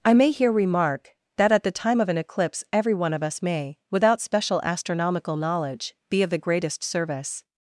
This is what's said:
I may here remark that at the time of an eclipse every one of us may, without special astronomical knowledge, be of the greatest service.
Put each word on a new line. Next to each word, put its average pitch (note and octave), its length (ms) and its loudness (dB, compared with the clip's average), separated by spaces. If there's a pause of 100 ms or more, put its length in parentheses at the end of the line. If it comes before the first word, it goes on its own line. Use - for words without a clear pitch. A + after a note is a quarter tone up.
I A3+ 120 6
may C4+ 160 6
here B3+ 200 2
remark F3 640 0 (220)
that G#3 140 4
at G#3+ 120 4
the F#3+ 80 0
time A3+ 300 0
of F#3+ 80 0
an E3+ 80 0
eclipse - 460 -4 (100)
every G#3+ 220 2
one E3+ 180 0
of D#3 80 -2
us D3+ 220 -6
may, D3+ 340 -4 (140)
without A3 300 4
special G#3 420 -2
astronomical E3+ 720 -2
knowledge, D#3 580 -4 (160)
be F#3+ 120 2
of F#3+ 80 0
the E3+ 80 -2
greatest E3+ 460 -2
service. D#3+ 600 -6 (200)